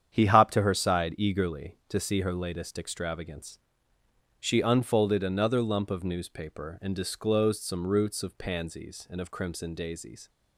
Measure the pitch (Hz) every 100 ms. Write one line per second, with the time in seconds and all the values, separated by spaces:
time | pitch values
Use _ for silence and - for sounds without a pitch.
0 | _ - 107 110 110 110 101 92 101 90
1 | 85 - 104 92 90 76 80 _ _ 101
2 | - 101 92 90 87 85 80 - 85 -
3 | 85 82 82 73 - - _ _ _ _
4 | _ _ _ _ - 117 110 123 120 113
5 | 104 104 92 95 110 123 113 101 98 95
6 | 92 87 87 - 78 - 76 92 98 95
7 | 92 - 110 107 110 104 - 92 90 104
8 | 104 - 92 _ - 87 85 80 - -
9 | - 87 90 - 92 85 85 82 82 85
10 | - - - _ _